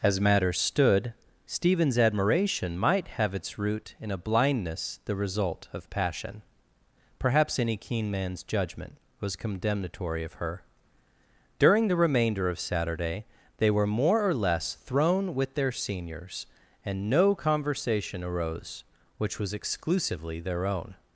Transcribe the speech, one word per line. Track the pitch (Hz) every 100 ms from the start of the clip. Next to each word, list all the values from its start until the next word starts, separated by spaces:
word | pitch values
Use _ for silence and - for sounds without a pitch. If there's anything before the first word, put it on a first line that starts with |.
As | 107 95
matters | 104 101 90 -
stood, | - - 135 98 117 - _ _
Stephen's | - - 175 175 156 120
admiration | 113 104 98 151 202 - 90 85
might | 117 190 - -
have | 104
its | 95 - -
root | 104 107 - -
in | 107
a | 95
blindness | 110 110 139 135 85 82 - -
the | -
result | 98 101 98 92 - -
of | - -
passion. | 104 90 - - 107 - _ _ _ _ _ _ _
Perhaps | 127 139 151 -
any | 117 110
keen | - 117 107
man's | 98 92 92
judgment | - 107 92 - - - _ _
was | 101
condemnatory | - 110 95 107 104 90 - 87 82
of | 80
her. | - 82 87 _ _ _ _ _ _ _ _ _ _
During | 147 214 220
the |
remainder | 175 165 131 117 98 92
of | 87
Saturday | - 87 82 82 85 90 - _ _ _
they | 110
were | 104
more | 104 107 147 220 202
or |
less | 139 95 82 - - -
thrown | 131 160 190 190
with | 131 135
their | - 135
seniors, | - - 92 87 78 87 - - _ _ _
and | 104 98 104
no | 139 196
conversation | 196 156 151 147 139 - 107 - 92
arose | 87 87 82 82 - - - _ _ _
which | 107 -
was | 101
exclusively | 104 - - - 185 - 82 82 82
their | 87 87
own. | 95 95 - 92 _